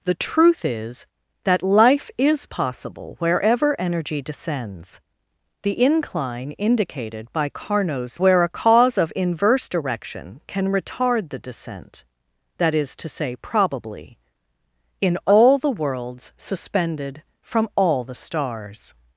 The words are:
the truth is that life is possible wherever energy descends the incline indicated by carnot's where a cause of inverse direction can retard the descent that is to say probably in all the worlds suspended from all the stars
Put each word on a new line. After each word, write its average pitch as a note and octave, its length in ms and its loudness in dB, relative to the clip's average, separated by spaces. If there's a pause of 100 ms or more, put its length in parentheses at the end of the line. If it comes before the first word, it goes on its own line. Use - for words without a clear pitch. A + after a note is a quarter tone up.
the F3+ 120 0
truth - 500 2
is A#2 400 -4 (380)
that F#3 180 2
life A3 560 4
is D4 300 2
possible A#2+ 720 -6
wherever A3+ 600 2
energy E3+ 420 -2
descends B2 800 -8 (640)
the G3+ 200 0
incline D3 720 -2
indicated B2+ 760 -2
by D3 160 0
carnot's D3+ 720 -4
where F#3 260 6
a F3 60 2
cause A#3 500 4
of E3+ 160 2
inverse F#3 540 2
direction A#2+ 800 -6
can F#3+ 240 -2
retard G#3+ 580 -2
the C3 80 -8
descent - 680 -12 (540)
that D#3+ 160 2
is D3 220 -2
to - 120 -8
say B2+ 280 -6
probably A2 840 -2 (840)
in F3 240 0
all A#3+ 360 8
the D4 100 0
worlds B2+ 680 -4
suspended D#3 840 -4 (180)
from A3 360 -2
all E3 260 2
the B2 140 -10
stars A2+ 800 -6 (200)